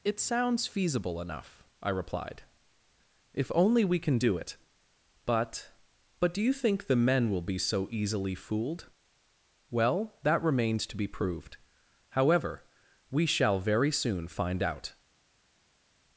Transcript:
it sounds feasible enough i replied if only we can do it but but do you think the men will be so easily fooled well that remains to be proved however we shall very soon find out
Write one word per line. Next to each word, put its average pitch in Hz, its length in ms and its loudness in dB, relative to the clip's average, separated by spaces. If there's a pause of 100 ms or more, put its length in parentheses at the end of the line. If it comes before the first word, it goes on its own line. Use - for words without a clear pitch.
it 208 160 -2
sounds 247 460 0
feasible 123 560 -2
enough 82 480 -10 (160)
i 101 60 -2
replied - 540 -6 (920)
if - 200 -2
only 214 300 4
we 175 160 2
can 147 180 2
do 110 200 2
it - 220 -8 (680)
but - 460 -2 (500)
but 175 140 2
do 196 80 -2
you 240 100 2
think 202 360 0
the 131 100 4
men 120 320 4
will 92 120 0
be 92 160 -2
so 95 340 -2
easily 101 440 -2
fooled 117 540 -4 (800)
well 135 540 0
that 151 180 2
remains 117 460 2
to - 80 -12
be 101 120 -2
proved 87 500 -6 (520)
however 135 560 0 (460)
we 156 140 2
shall 107 340 2
very 110 320 2
soon 92 360 -2
find 92 360 -2
out 80 320 -6 (1200)